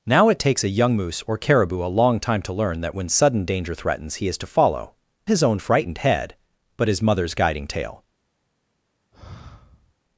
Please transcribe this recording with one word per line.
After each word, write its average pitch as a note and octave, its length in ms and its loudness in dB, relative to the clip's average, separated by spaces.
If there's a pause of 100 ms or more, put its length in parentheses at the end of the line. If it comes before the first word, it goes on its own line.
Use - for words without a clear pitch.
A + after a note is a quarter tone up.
Now E3 240 6
it G3+ 100 0
takes C3+ 240 0
a G#2 60 0
young A#2 260 2
moose F#2 320 -4
or A2 100 -4
caribou F#2 460 2
a F2+ 40 -4
long A2+ 320 2
time G#2+ 240 -2
to F#2+ 100 -8
learn F#2 280 -2
that E2+ 140 -6
when F#2+ 120 -6
sudden A#2+ 380 2
danger E2+ 300 -4
threatens D#2 400 -6
he G2+ 120 -4
is F2 120 -4
to - 80 -12
follow, D#2+ 480 0 (320)
his F#3+ 160 2
own A2 160 2
frightened A#2 380 -2
head, F#2 380 -2 (420)
but A2+ 100 2
his G2+ 140 0
mother's F#2 320 2
guiding D2+ 340 0
tail. A1 380 -8 (2250)